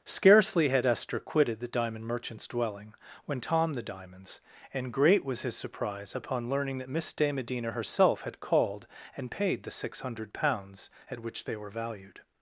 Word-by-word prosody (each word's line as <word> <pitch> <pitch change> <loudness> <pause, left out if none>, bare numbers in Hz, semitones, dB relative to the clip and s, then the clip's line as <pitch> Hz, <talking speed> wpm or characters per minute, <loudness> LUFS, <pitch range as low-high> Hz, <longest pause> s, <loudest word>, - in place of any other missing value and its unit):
Scarcely 195 -6 +7
had 130 -1 +3
Esther 120 - +1
quitted 120 -8 +1
the 120 - -5
diamond 115 -2 -3
merchant's 115 -1 -4
dwelling, 110 -3 -4 0.3
when 145 -3 -3
Tom 165 +2 +1
the 120 - -5
diamonds; 95 0 -11 0.3
and 130 -2 -4
great 155 - +5
was 130 -3 -4
his - - -2
surprise 100 -1 -4
upon 125 -2 -4
learning 135 -1 -1
that 130 0 -9
Miss 160 +4 -1
de 145 -1 +1
Medina 120 -3 -3
herself - - +3
had - - -9
called - - 0 0.3
and 125 -3 -6
paid 200 +5 -1
the - - -8
six - - -4
hundred 110 -5 -7
pounds 100 -10 -2 0.2
at 130 -3 -7
which 115 0 -4
they - - -4
were 105 -1 -10
valued. 105 -4 -8
120 Hz, 180 wpm, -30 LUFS, 110-140 Hz, 0.3 s, Scarcely